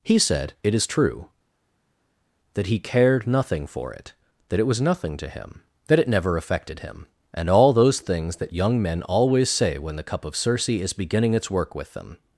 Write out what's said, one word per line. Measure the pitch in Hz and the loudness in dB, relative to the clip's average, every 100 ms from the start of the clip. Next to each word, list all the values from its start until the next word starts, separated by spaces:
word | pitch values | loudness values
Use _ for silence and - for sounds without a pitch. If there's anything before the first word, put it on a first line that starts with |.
He | - 220 | 2 2
said, | - 69 67 _ | 2 -2 -4 _
it | 107 | -2
is | 107 - | 0 -2
true, | - 104 55 - _ _ _ _ _ _ _ _ _ _ _ _ | 0 0 -2 -16 _ _ _ _ _ _ _ _ _ _ _ _
that | - 95 | -6 -2
he | 107 | -2
cared | - 127 127 131 120 | 0 4 4 4 0
nothing | 131 131 82 71 | -2 0 -6 -6
for | - 64 | -10 -10
it, | - - _ _ _ _ | -12 -20 _ _ _ _
that | 92 | -2
it | 113 | 0
was | 113 | 0
nothing | 151 180 82 73 | 0 0 -4 -8
to | 71 | -10
him, | - 50 - _ _ - | -12 -16 -20 _ _ 2
that | 156 | 4
it | 131 | 4
never | 104 90 82 | 2 2 -2
affected | - - - - | -2 -6 -6 -12
him, | - - 80 _ _ | -12 -16 -20 _ _
and | - 82 | -6 4
all | 98 131 | 6 8
those | 117 127 131 | 6 4 2
things | - 85 80 - | -4 -4 -4 -6
that | - | -8
young | 85 98 123 | -2 0 2
men | 92 82 | 0 -2
always | - 98 127 131 127 | 0 2 4 2 0
say | - 101 71 | 0 -2 -2
when | 76 78 | -8 -10
the | |
cup | - 98 | -8 -8
of | 78 | -8
Circe | - 117 120 - | -4 -2 -2 -2
is | 110 92 | -2 -4
beginning | - 87 107 117 | -6 -2 0 2
its | 113 - | 0 0
work | 95 80 | -4 -2
with | 73 73 | -8 -10
them. | - - 87 _ | -14 -16 -20 _